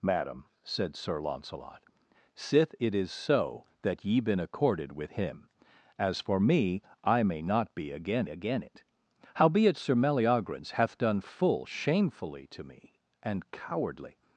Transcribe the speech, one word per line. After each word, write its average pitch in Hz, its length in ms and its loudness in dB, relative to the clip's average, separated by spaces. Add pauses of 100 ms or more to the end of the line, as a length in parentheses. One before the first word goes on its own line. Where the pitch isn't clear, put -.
Madam, 69 440 -2 (180)
said - 320 -6
Sir 80 260 -6
Launcelot, - 640 -10 (500)
sith - 460 2
it 110 160 0
is 95 160 0
so 110 540 0 (180)
that 92 200 -2
ye 107 160 4
been 107 200 2
accorded 82 520 0
with 73 200 -10
him, 85 400 -6 (480)
as 95 240 -2
for 98 180 0
me 101 420 2 (220)
I 117 200 4
may 85 180 0
not 104 340 -2
be 73 160 -6
again 87 380 -4
again 95 340 -4
it, - 220 -20 (520)
howbeit 165 420 4
Sir - 180 2
Meliagrance 117 760 2
hath - 260 0
done 107 240 2
full 113 440 0
shamefully 101 840 -2
to - 160 -14
me, 67 300 -18 (280)
and 101 300 -4
cowardly. 107 680 -8 (200)